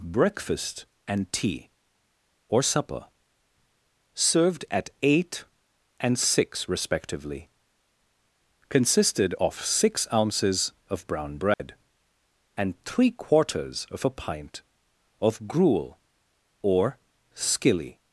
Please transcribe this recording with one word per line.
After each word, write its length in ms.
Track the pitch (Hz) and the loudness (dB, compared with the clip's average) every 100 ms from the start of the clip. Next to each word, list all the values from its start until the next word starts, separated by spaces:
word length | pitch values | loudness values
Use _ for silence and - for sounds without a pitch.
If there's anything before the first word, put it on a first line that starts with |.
Breakfast 840 | 85 98 185 - - 80 - - - _ - | -2 2 2 2 -6 -4 -4 -12 -18 _ -4
and 240 | 101 95 | -4 -2
tea 380 | - 110 69 - _ _ _ _ _ _ _ _ | -2 -4 -4 -14 _ _ _ _ _ _ _ _
(or 140 | 113 | 0
supper), 420 | 135 151 - 127 - _ _ _ _ _ _ _ _ _ _ | 2 -2 -4 -10 -12 _ _ _ _ _ _ _ _ _ _
served 500 | - - 165 175 165 - | -2 2 4 4 0 -4
at 180 | 98 - _ | -4 -4 _
eight 420 | 139 151 180 - - _ _ _ _ _ | 4 4 2 -8 -14 _ _ _ _ _
and 180 | 123 123 | -2 0
six 500 | - - - - - | 2 2 0 -4 -4
respectively, 840 | 90 - 80 - 78 73 69 - _ _ _ _ _ _ _ _ _ _ _ _ | -4 -2 -4 -4 -10 -8 -10 -14 _ _ _ _ _ _ _ _ _ _ _ _
consisted 680 | 139 120 - 202 - 95 - | 2 4 4 2 2 0 0
of 200 | 90 - | -2 -2
six 460 | - - 220 - - | -4 0 0 0 0
ounces 580 | 113 107 - 101 92 - _ _ | 2 2 0 0 0 -4 _ _
of 160 | 95 - | -10 -6
brown 280 | 82 73 73 | -6 -6 -2
bread 380 | 95 104 67 - _ _ _ _ _ _ _ - | 0 0 -2 -16 _ _ _ _ _ _ _ -4
and 180 | 98 - | -4 -4
three 260 | - - 254 | -6 2 2
quarters 760 | - - 156 151 - 67 64 - | 0 2 4 4 -4 -6 -10 -10
of 140 | 95 | -4
a 60 | 135 | -4
pint 520 | - - 78 73 - _ _ _ _ _ _ | -4 -8 -8 -10 -18 _ _ _ _ _ _
of 280 | 110 - 104 | 0 0 -4
gruel, 500 | 147 185 95 64 - _ _ _ _ _ _ | 2 4 4 -2 -14 _ _ _ _ _ _
or 340 | 104 92 110 - _ _ _ | 2 2 2 -2 _ _ _
"skilly." 640 | - - - 143 90 65 - _ | -6 -4 2 2 2 -4 -16 _